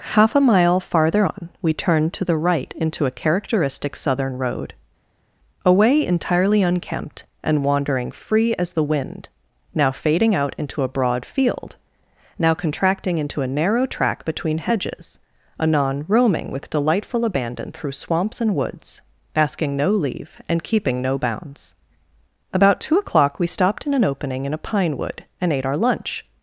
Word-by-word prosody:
Half 215 +3 +3
a 285 - +6
mile 185 -8 +5
farther 175 +3 +2
on, 190 -3 -1
we 165 -4 +2
turned 160 +1 +1
to 190 - -3
the 170 -2 +1
right 165 -3 0
into 160 -3 -1
a - - 0
characteristic 155 - -1
Southern 135 -2 -1
road, 130 -1 -4 0.9
a 180 - +6
way 230 +11 +5
entirely 180 +4 +2
unkempt, 175 -4 -3 0.2
and 150 -2 +1
wandering 140 -3 0
free 225 +1 +1
as 180 0 -1
the 155 - +1
wind; 150 -3 -3 0.4
now 145 -3 +3
fading 170 +10 +2
out 140 -2 -1
into 145 -1 -4
a 130 - 0
broad 125 -2 -1
field; 265 -2 -2 0.6
now 165 -1 +4
contracting 180 +2 0
into 145 -1 -3
a 130 0 -3
narrow 210 - +2
track - - -2
between 160 0 -2
hedges; 220 +4 -3 0.4
anon 145 -2 +1
roaming 225 -4 +3
with 135 - -8
delightful 175 - 0
abandon 125 - -3
through 150 -4 -7
swamps 175 - -1
and 215 -4 +1
woods, 135 - -3 0.3
asking 150 -2 +1
no 145 +8 +2
leave 150 - -3
and 165 -2 0
keeping 140 - 0
no 130 +1 -1
bounds. 125 +4 -4 0.8
About 195 +1 +5
two 325 - +3
o'clock 150 - +2
we 175 - +1
stopped 190 - +1
in 285 - 0
an 255 -4 +3
opening 135 -4 -2
in 140 - -3
a 155 - -7
pine 180 -9 0
wood - - -7 0.2
and 175 -3 +1
ate 135 -1 -2
our 135 +2 0
lunch. 245 +8 -1
160 Hz, 165 wpm, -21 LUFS, 140-195 Hz, 0.9 s, a